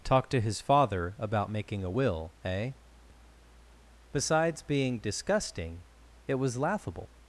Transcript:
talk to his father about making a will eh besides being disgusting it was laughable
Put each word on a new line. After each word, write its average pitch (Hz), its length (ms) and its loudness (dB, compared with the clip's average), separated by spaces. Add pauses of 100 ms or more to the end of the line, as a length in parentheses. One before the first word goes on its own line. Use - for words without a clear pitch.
talk 131 260 4
to 131 120 2
his 104 200 -2
father 101 580 2
about 104 320 0
making 107 320 -4
a 90 80 -2
will 92 420 0 (140)
eh 101 260 -2 (1400)
besides 160 500 2
being 131 380 0
disgusting 92 840 -2 (420)
it 135 100 0
was 127 200 0
laughable 127 540 -4 (180)